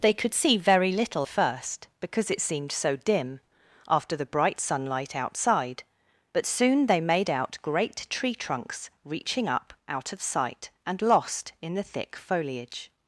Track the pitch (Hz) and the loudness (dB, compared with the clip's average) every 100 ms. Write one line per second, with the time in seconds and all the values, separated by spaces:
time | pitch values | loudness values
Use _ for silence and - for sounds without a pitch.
0 | 220 214 233 - 330 220 170 190 185 190 | 4 2 0 2 2 4 6 4 4 0
1 | 233 160 139 - 151 131 - - - _ | 0 -2 -2 2 0 0 -10 -12 -16 _
2 | - - 208 - - 151 143 - 156 135 | -4 -2 -2 -2 -2 -4 -4 -2 0 0
3 | - 202 127 135 _ _ _ _ - 156 | 0 0 0 -10 _ _ _ _ 0 0
4 | - 151 139 151 147 - - 143 135 131 | 2 -4 -2 2 2 0 -4 -2 -2 -4
5 | 135 135 127 - 240 196 127 127 - _ | -4 -6 -6 0 2 2 0 -8 -16 _
6 | _ _ _ - - - 247 277 254 180 | _ _ _ -2 -2 2 4 4 4 2
7 | 165 170 190 135 - - - 156 226 - | 4 2 2 -2 -4 -6 -2 0 -2 -6
8 | - - 254 226 - 131 - - - _ | -8 -4 -4 -4 -4 -6 -6 -12 -14 _
9 | 143 156 - - 208 127 _ - - 139 | -8 -6 -4 -2 0 -2 _ -20 -8 -6
10 | - 196 - 151 127 - - _ - 185 | -6 -8 -2 0 -2 -4 -18 _ -6 -2
11 | 220 202 - - - _ 165 185 196 131 | 4 4 4 -8 -10 _ -6 -6 -4 -8
12 | - - - 180 147 123 120 - - _ | -8 -12 -2 -2 -2 -6 -10 -14 -14 _